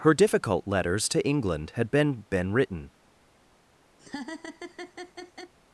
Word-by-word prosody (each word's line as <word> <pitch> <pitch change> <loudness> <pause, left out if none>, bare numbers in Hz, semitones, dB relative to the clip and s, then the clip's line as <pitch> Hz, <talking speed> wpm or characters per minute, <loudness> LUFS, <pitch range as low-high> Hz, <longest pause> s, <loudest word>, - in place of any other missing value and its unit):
Her 160 +1 +6
difficult 210 +4 +2
letters 100 +1 0
to - - +1
England 95 - -2
had 115 -2 -2
been 145 -7 +1
been 95 0 -1
written. 95 - -1
105 Hz, 95 wpm, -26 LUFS, 90-145 Hz, -, Her